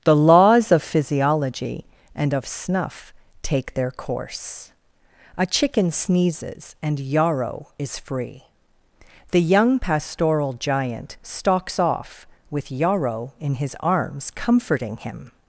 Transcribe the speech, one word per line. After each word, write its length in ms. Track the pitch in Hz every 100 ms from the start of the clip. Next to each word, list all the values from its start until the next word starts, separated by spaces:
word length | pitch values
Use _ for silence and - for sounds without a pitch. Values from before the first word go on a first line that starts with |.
The 120 | -
laws 560 | 151 156 170 202 233 220
of 100 | 160
physiology 1040 | - 160 143 143 139 156 135 - 123 117 - _ _
and 180 | - 147
of 140 | 139 -
snuff 640 | - - 185 113 - - - _ -
take 320 | - 135 -
their 160 | - 127
course; 800 | - - 123 - - - - - _ _ _ _ _ - -
a 80 |
Chicken 460 | 180 - 285 226 180
sneezes, 840 | - - 180 180 156 - - - -
and 180 | 151 143
Yarrow 680 | 135 147 160 139 117 - - -
is 200 | 139 -
free. 460 | - 131 117 127 _ _ _ _ _ _ - - -
The 100 | 180
young 360 | 165 196 233 262
pastoral 760 | - 151 - - 160 156 143
giant 640 | 120 143 139 131 113 151 -
stalks 560 | - - - 185 180 -
off 480 | 170 - - - - _ _
with 220 | 147 -
Yarrow 640 | 131 165 202 131 113 127 _
in 160 | 147 131
his 200 | 139 -
arms 480 | 170 180 127 143 -
comforting 680 | - - 240 - 143 110 113
him. 360 | 117 113 123 _